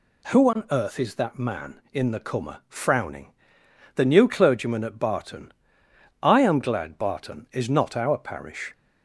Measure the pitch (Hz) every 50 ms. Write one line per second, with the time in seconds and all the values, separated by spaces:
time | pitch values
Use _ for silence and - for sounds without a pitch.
0 | _ _ _ _ _ - - 254 277 247 226 220 - - 151 127 104 98 - -
1 | 131 107 - - 123 113 - - 123 123 101 76 71 73 - - _ _ - 143
2 | 127 123 110 104 - - - 110 78 76 76 - _ _ - - - - 139 123
3 | 101 78 69 71 69 - _ _ _ _ _ _ _ _ _ _ - - _ -
4 | 135 127 147 190 247 247 - - 196 151 127 107 - 135 117 110 110 113 110 113
5 | 123 110 101 85 - - - 78 - - _ _ _ _ _ _ _ _ _ _
6 | _ _ _ _ - 147 208 269 277 208 160 135 - 127 113 95 80 80 - _
7 | 110 101 90 80 - - - 113 - _ - 135 120 117 139 151 113 - - 120
8 | 117 139 147 - _ - - 69 71 76 - - - - - _ _ _ _ _